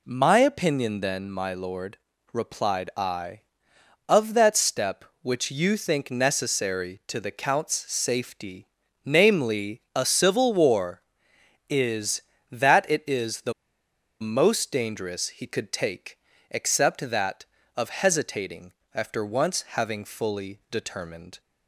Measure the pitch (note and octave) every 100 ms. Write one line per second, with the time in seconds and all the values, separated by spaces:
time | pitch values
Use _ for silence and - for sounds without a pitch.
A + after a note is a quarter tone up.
0 | - B2+ C#3+ G#3+ C#4 C#4+ F3+ C#3 A#2 G#2
1 | F#2+ F#2+ G2 G2 F#2+ F#2 F#2 F#2 F#2+ -
2 | _ _ _ A#2 G#2+ - A2 F#2+ F2+ -
3 | F#2+ F2+ F2 G#2+ _ _ _ _ _ _
4 | - G3 A3 A3 G#3+ - - - G2+ -
5 | - _ C3 B2 - C#3 F3+ G#3+ - C#3+
6 | - B2 C3+ C#3+ A#2+ - G2+ F#2 F2+ F#2+
7 | - A#2 G2+ - C#3 C#3 - - - -
8 | - B2 A#2+ - G2+ F#2 - _ _ _
9 | - D#3 G#3+ F#3+ A#2+ G#2+ G2+ A2 _ C3+
10 | B2+ - F3+ G3+ C4 G3 D3+ G#2+ F2 F2
11 | _ _ _ _ _ _ _ C#3+ B2 A2
12 | G#2 - _ _ _ A#2+ C3+ F3 - D#3
13 | - C3 A2+ - - A2+ _ _ _ _
14 | _ _ A2 A#2 F3+ A3+ - C3+ A2+ G2+
15 | F#2 F2 - - - - A2 - A#2+ F2+
16 | - - _ _ _ - - - D3 F3+
17 | C3 A2 F#2+ - - _ _ - A2+ -
18 | G3 E3 A#2+ A2+ F#2 E2+ F2+ _ _ -
19 | G#2+ A#2 G#2 A#2+ E3 - - - A2 G#2+
20 | G2+ - A2 G2+ G2 G2+ _ A2+ - G2+
21 | E2+ E2 F2 - _ _